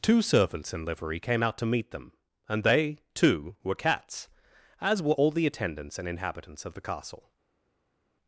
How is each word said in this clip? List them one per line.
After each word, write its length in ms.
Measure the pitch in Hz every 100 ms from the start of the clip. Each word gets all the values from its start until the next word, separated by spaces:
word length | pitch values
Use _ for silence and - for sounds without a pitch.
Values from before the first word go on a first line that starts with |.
Two 220 | - 233
servants 500 | - 123 92 82 73
in 100 | 87
livery 360 | 80 80 80 82
came 240 | - 120
out 160 | 117 -
to 60 |
meet 260 | 113 120 -
them, 220 | 78 64 _ _ _ -
and 140 | 107
they, 340 | 110 131 151 151 _
too, 420 | - 160 85 73 -
were 120 | 92
Cats, 540 | 95 156 147 _ - - _ _ _ _ _
as 240 | 185 208
were 100 | 151
all 200 | 151 151
the 160 | 156 156
attendants 520 | - 95 76 73 -
and 80 | 90
inhabitants 580 | 85 90 87 - 76
of 80 | 92
the 80 | -
castle. 500 | - 80 - - _ _ _ _ _ _ _ _ _ _